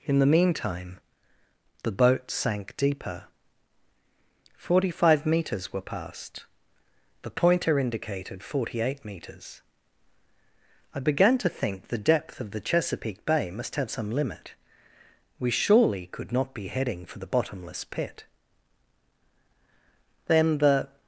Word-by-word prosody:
In 140 -2 +1
the 135 - +5
meantime 110 - +2 0.8
the 115 - -1
boat 125 +5 +3
sank 105 -5 -3
deeper; 140 0 -2 1.3
forty 185 +2 +2
five 160 -3 +4
meters 155 - -1
were 95 - -4
passed - - -10 0.8
the - - -8
pointer 175 -3 +3
indicated 105 -7 -4
forty 120 -2 -3
eight 130 +2 -3
meters. 100 -5 -12 1.3
I - - -3
began 185 - +5
to 180 -7 0
think 95 -9 -5
the 120 - -3
depth 155 +8 +1
of 105 -5 -7
the 110 - -6
Chesapeake 115 - -1
Bay 155 - +1
must 120 +7 -7
have 135 -6 -2
some 110 -1 -4
limit; 130 -5 -4 0.9
we 125 - 0
surely 205 - +4
could 90 - -10
not 130 +2 -1
be 100 -5 -7
heading 125 -8 -3
for - - -13
the - - -9
bottomless 90 -3 -3
pit? - - -7 2.0
Then 160 -1 +4
the 140 -2 +4
130 Hz, 125 wpm, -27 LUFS, 105-155 Hz, 2.0 s, the